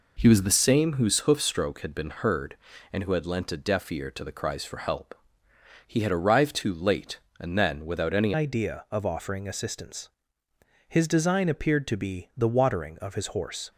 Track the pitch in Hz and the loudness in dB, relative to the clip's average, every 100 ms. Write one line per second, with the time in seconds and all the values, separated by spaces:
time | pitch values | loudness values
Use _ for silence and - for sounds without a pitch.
0 | _ - 120 107 95 - - 143 160 139 | _ 6 8 8 6 2 4 4 4 2
1 | 110 - - 147 - - 73 - 78 73 | 2 2 4 2 2 -2 -4 -6 -8 -6
2 | 76 - 113 80 71 - - - - 98 | -8 -2 0 0 -4 -14 -20 -20 -8 -6
3 | 98 90 82 90 90 80 82 95 - 78 | -2 -2 0 -4 -4 -6 0 -2 -2 -8
4 | 67 - 71 - 78 71 - - - 82 | -6 -10 -12 -6 -6 -4 -8 -8 -4 -6
5 | - - _ _ _ _ - - _ 120 | -8 -20 _ _ _ _ -20 -20 _ -4
6 | 104 87 95 117 147 - 107 82 95 90 | 0 0 4 4 2 -2 -4 0 0 0
7 | - - _ _ 87 92 90 73 78 85 | -4 -18 _ _ -4 0 0 -2 -6 -4
8 | 82 98 107 156 151 117 98 69 - 107 | -2 0 0 0 -2 -2 -4 -6 -6 -4
9 | 98 80 - 98 98 - 113 - - - | -4 -6 -6 -8 -6 -6 -8 -8 -12 -14
10 | - _ _ _ _ _ _ _ _ 165 | -16 _ _ _ _ _ _ _ _ 0
11 | 160 165 165 190 180 170 - 147 131 107 | 4 2 4 2 0 0 2 2 0 -4
12 | 98 92 - - 117 120 131 95 76 85 | -4 -6 -10 0 2 4 4 2 -6 -10
13 | 98 104 - 104 78 - - | -8 -6 -4 -6 -6 -10 -12